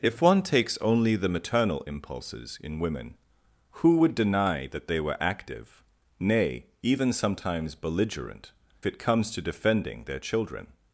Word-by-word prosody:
If 115 0 +1
one 180 +3 +7
takes 155 -11 +2
only 115 0 +4
the 95 -2 0
maternal 100 +6 0
impulses 75 -4 -10
in 75 +1 -8
women, 80 -3 -5 0.5
who 165 0 +5
would 165 0 +5
deny 100 - +2
that - - -10
they 80 -1 0
were 75 -3 -2
active, - - -5 0.4
nay, 95 - +1 0.2
even 130 0 +2
sometimes 85 -8 -2
belligerent, 85 - -4 0.3
it - - -3
comes 115 -2 +1
to 115 - -5
defending 110 -2 -1
their 65 -1 -7
children? 110 -1 -3
100 Hz, 145 wpm, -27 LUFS, 80-115 Hz, 0.5 s, one